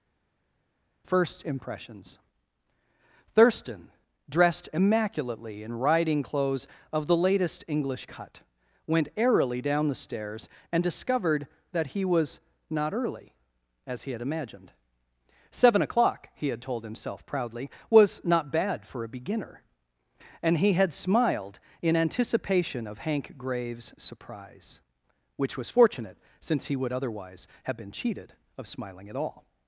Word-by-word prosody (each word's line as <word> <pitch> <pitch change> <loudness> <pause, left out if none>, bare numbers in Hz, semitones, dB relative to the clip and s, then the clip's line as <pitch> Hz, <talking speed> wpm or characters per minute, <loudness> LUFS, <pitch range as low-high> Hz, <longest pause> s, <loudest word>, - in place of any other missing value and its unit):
FIRST 185 0 +1
IMPRESSIONS 135 -5 -8 1.2
Thurston, 130 - +5 0.4
dressed 170 +3 +4
immaculately 150 - 0
in 110 +2 -9
riding 150 +3 +3
clothes 135 -2 -1 0.3
of 155 -1 -1
the 175 - +5
latest 185 0 +2
English 140 -4 -2
cut, - - -15 0.4
went 160 -2 +2
airily 135 - +3
down 145 +1 +1
the 140 - -1
stairs 105 -1 -6 0.2
and 170 0 +2
discovered 175 - 0 0.2
that 165 -4 -1
he 195 +7 -3
was 170 -4 +1 0.3
not 155 +1 -1
early, 235 +2 -4 0.5
as 125 -1 -6
he 135 - -7
had 120 -2 -6
imagined. 125 - -6 0.8
Seven 240 -5 +7
o'clock, 235 0 +2
he 145 - -3
had 120 -2 -4
told 125 -3 -5
himself 110 0 -8
proudly, 125 -1 -5 0.2
was 220 -3 +8
not 165 -4 +2
bad 185 +4 0
for 115 -3 -7
a - - -10
beginner; 150 - -6 0.8
and 165 0 +4
he 200 +5 +4
had 190 -2 +3
smiled 185 - +1 0.2
in 165 -1 +3
anticipation 175 - +1
of 105 +1 -11
Hank 150 -2 -4
Graves' 120 -2 -5
surprise - - -11 0.6
which 135 -1 -2
was 125 - -4
fortunate, 175 - +4 0.2
since 155 -4 -1
he 140 - -2
would 130 -2 -2
otherwise 105 -8 -6 0.2
have 130 -3 -4
been 100 -3 -13
cheated 235 -4 -5 0.2
of - - -10
smiling 95 +1 -9
at - - -13
all. - - -5
150 Hz, 135 wpm, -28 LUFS, 120-180 Hz, 1.2 s, was